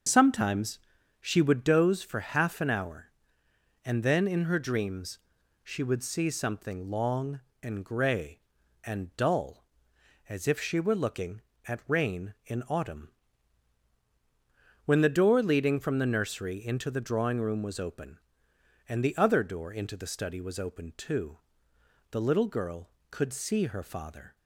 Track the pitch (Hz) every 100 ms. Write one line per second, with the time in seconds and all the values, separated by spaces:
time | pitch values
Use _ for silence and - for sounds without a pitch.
0 | - 247 269 - 101 101 110 - _ _
1 | _ _ - 175 143 131 151 156 175 190
2 | - 113 - 147 170 - 147 107 90 78
3 | - _ _ _ _ _ _ _ - 120
4 | 120 156 196 175 165 175 131 120 101 95
5 | 92 - _ _ _ _ - - 131 127
6 | - - 165 - 120 104 - 92 95 104
7 | 120 127 139 139 _ _ 123 104 95 117
8 | 135 110 73 - _ _ _ _ - 104
9 | 90 - 131 170 69 - _ _ _ _
10 | _ _ - 101 139 147 - 165 175 214
11 | 120 - 90 104 _ _ - 120 - 160
12 | 131 90 95 - - 120 - 160 156 76
13 | 73 _ _ _ _ _ _ _ _ _
14 | _ _ _ _ _ _ _ _ - 147
15 | 151 160 190 247 208 143 139 139 151 135
16 | 127 110 104 - 95 95 117 127 143 127
17 | 117 113 117 120 110 107 104 98 90 -
18 | 71 76 _ _ _ _ _ _ - 120
19 | 135 156 214 196 92 90 82 107 101 95
20 | 92 - 90 90 92 92 92 - 82 -
21 | - 143 78 73 _ _ _ _ _ _
22 | _ 113 117 165 233 120 87 85 85 _
23 | _ - 135 - - 214 160 104 - 92
24 | 78 73 69 _